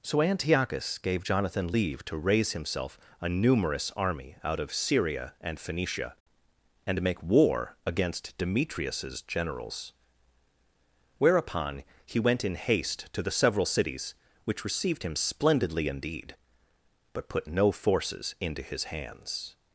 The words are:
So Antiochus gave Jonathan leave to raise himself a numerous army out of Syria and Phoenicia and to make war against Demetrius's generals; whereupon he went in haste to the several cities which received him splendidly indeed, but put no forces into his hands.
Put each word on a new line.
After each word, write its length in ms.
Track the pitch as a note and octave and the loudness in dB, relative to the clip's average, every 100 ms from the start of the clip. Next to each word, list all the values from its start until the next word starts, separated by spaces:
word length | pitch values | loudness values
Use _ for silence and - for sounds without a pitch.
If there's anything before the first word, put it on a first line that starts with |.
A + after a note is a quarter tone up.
So 180 | - D3+ | 0 2
Antiochus 760 | E3 G3 D3 C#3+ B2+ C2+ - - | 2 2 4 4 4 -4 -6 -4
gave 260 | F#2 F2+ | -2 -2
Jonathan 480 | - G2 G2 G#2 F2 | 2 2 2 0 0
leave 360 | A2+ F#2 C2 | 2 0 -2
to 120 | - D#2+ | -6 -2
raise 360 | E2+ A2 G#2+ | 2 2 2
himself 440 | E2+ D2 D2 C2+ - - - | -4 -6 -6 -6 -10 -20 -6
a 80 | F2 | -2
numerous 640 | F2+ A#2 B2+ E2 C#2+ - - | 2 6 6 4 -2 -4 -2
army 400 | F#2+ D#2+ C2 - | -2 -2 -8 -6
out 160 | D2+ D#2+ | -4 -2
of 120 | D2 | -2
Syria 600 | - - C3+ E2+ C2+ B1+ _ | -4 2 2 2 -4 -8 _
and 180 | F2 D#2+ | -8 -8
Phoenicia 560 | - E2+ F2+ - A#1+ - _ _ _ _ _ _ - | -6 -4 -4 -4 -6 -10 _ _ _ _ _ _ -4
and 100 | |
to 80 | F#2 | 0
make 220 | F#2 F2 | 0 0
war 540 | E2 A#2+ C3 B1 A#1+ - - | 4 6 6 2 -4 -6 -2
against 500 | F2 F2+ - - - | 0 0 -2 -10 -4
Demetrius's 840 | F2+ G#2 D#3+ - C#2 - C2+ B1+ | 0 0 -2 -4 -4 -4 -8 -10
generals; 720 | - E2+ E2+ B1+ A1 - - _ _ _ _ _ _ _ _ _ _ _ _ _ | -6 -4 -4 -4 -8 -10 -12 _ _ _ _ _ _ _ _ _ _ _ _ _
whereupon 640 | D3+ F3+ - F2 D2 C#2 - - | 6 6 2 -4 -4 -6 -12 -20
he 160 | - A#2+ | -2 2
went 240 | A#2 B2 | 2 2
in 120 | G2+ E2+ | -2 -4
haste 520 | - G#2 - - - | 2 2 0 -8 -6
to 80 | - | -4
the 100 | F#2 | -2
several 340 | - B2+ G2+ F2 | 2 4 4 0
cities 480 | - D#2+ B1+ - - _ _ | 0 0 -4 -12 -14 _ _
which 200 | - - | -6 -4
received 380 | G#2 - F#3 D#3+ | -4 -2 -2 -2
him 140 | F2 D2+ | -4 -4
splendidly 720 | - - D3+ D3 F#2 D#2+ D2 | -4 2 4 4 2 0 -2
indeed, 480 | C#2 D2+ D#2 - - _ _ _ _ _ _ _ | -2 -6 -8 -12 -20 _ _ _ _ _ _ _
but 160 | - - | -10 -4
put 180 | - - | -4 -2
no 240 | E2+ G#2 | 4 4
forces 640 | - - F#2 - G1+ - - | 4 2 2 0 -8 -10 -6
into 220 | E2 D2+ | -6 -4
his 240 | - C#2+ - | -6 -8 -6
hands. 680 | D#2 B1+ G#1 - - - - _ | -8 -10 -12 -10 -10 -10 -18 _